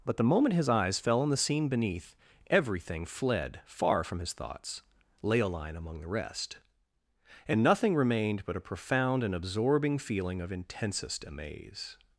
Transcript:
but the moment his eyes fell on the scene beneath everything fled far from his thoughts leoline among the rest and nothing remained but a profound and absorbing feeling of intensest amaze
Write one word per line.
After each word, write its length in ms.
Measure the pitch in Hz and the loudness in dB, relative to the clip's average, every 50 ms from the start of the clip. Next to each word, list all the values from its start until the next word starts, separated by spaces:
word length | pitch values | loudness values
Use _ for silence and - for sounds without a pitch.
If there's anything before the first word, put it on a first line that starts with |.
| _ | _
but 140 | - 117 | -2 2
the 60 | - 117 | 4 4
moment 320 | 120 160 233 294 269 185 | 6 6 6 4 4 4
his 140 | 170 151 131 | 2 4 4
eyes 300 | 117 110 95 92 98 - | 4 4 4 2 0 0
fell 220 | - 120 117 120 | 2 2 4 4
on 80 | 143 151 | 4 2
the 80 | 139 | 2
scene 320 | 131 - - 147 151 156 139 | 0 2 0 2 0 2 2
beneath 460 | 131 117 117 101 87 90 - - - _ _ - - _ - | 2 2 2 0 0 -4 -8 -12 -20 _ _ -20 -20 _ -2
everything 580 | - - 190 151 113 98 87 - - 87 80 85 | 2 2 2 4 2 -2 -4 -4 -6 -6 -6 -6
fled 560 | - - - 131 127 120 90 71 - - - - | -8 -4 -2 0 2 2 0 -2 -4 -8 -14 -20
far 380 | - - - - - 107 87 80 | -18 -6 0 2 2 4 2 0
from 160 | - 95 87 | -2 -4 -6
his 140 | 87 - - | -6 -6 -8
thoughts 480 | - 64 57 - - - - - - _ _ _ _ _ _ _ _ | -8 -10 -10 -10 -10 -10 -12 -12 -12 _ _ _ _ _ _ _ _
leoline 540 | - 101 113 123 107 95 87 80 76 78 80 | -2 0 2 2 2 0 -2 -4 -6 -8 -8
among 240 | 85 82 80 80 80 | -8 -10 -10 -10 -10
the 80 | 80 | -8
rest 520 | 82 98 110 73 - - - - - - - _ _ _ _ _ _ _ _ _ _ _ _ _ _ - - - - | -6 -4 -4 -4 -6 -8 -8 -10 -10 -12 -20 _ _ _ _ _ _ _ _ _ _ _ _ _ _ -20 -14 -4 0
and 120 | 151 110 | 2 4
nothing 340 | 113 151 196 - - 214 180 | 6 6 4 4 4 2 4
remained 500 | 147 131 120 120 110 107 104 104 98 - | 4 2 2 2 2 2 0 0 -2 -4
but 100 | - 90 | -6 -6
a 60 | 92 | -6
profound 600 | - - 95 92 - - 135 131 131 127 131 131 120 | -6 -8 -10 -10 -4 0 0 2 2 2 0 0 0
and 120 | 101 95 | 0 -2
absorbing 600 | 107 90 92 92 110 113 131 147 151 147 147 143 | -2 -4 -4 -2 0 2 2 2 2 2 0 -2
feeling 420 | 139 - - 110 95 92 90 92 92 | -2 -2 -2 -2 -2 -2 -2 -4 -4
of 140 | 87 90 98 | -6 -6 -6
intensest 720 | 90 90 - - - 117 101 98 - - - - - - | -8 -8 -10 -8 -4 -4 -4 -4 -6 -6 -8 -10 -10 -10
amaze 720 | - 76 71 76 76 76 - - - - - - - - _ _ _ _ | -12 -10 -10 -10 -10 -10 -12 -14 -16 -14 -14 -14 -14 -16 _ _ _ _